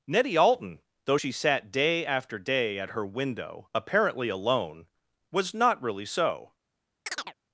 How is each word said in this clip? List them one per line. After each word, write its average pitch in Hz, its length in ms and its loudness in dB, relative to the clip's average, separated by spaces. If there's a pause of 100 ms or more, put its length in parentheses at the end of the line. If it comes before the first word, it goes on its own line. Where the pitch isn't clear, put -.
Nettie 202 300 2
Alton, 160 420 4 (260)
though 139 120 4
she 143 200 2
sat 120 380 0
day 160 340 0
after 127 340 -4
day 110 400 0
at 95 120 -6
her 107 160 -4
window 98 680 -6
apparently 131 540 0
alone, 95 580 -2 (460)
was 185 220 -2
not 226 280 2
really 104 240 -4
so. 98 460 -2 (1000)